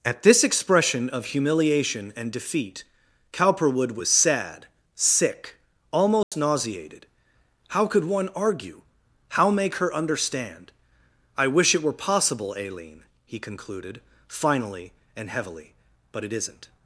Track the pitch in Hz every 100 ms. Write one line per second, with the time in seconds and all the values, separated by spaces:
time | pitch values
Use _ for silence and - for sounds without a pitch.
0 | 120 120 202 240 269 - - 180 160 127
1 | 127 127 110 143 143 160 156 147 131 110
2 | 101 117 117 120 - 160 101 - - _
3 | _ _ _ - 185 185 156 127 127 104
4 | 87 - 165 135 90 78 - _ _ -
5 | - - 151 - - - _ _ _ 156
6 | 202 220 202 156 147 147 117 95 78 -
7 | - _ _ _ _ _ _ 185 214 208
8 | 165 196 190 - 220 165 92 - _ _
9 | _ _ _ - 190 202 196 - 175 151
10 | 160 147 - 135 113 82 90 _ _ _
11 | _ _ _ - 135 151 175 175 151 -
12 | - 196 - 120 101 101 98 90 80 78
13 | _ _ _ 113 113 101 - 95 90 107
14 | _ _ _ - 156 139 107 92 87 _
15 | _ - 104 127 95 82 76 _ _ _
16 | _ 110 104 110 - - - _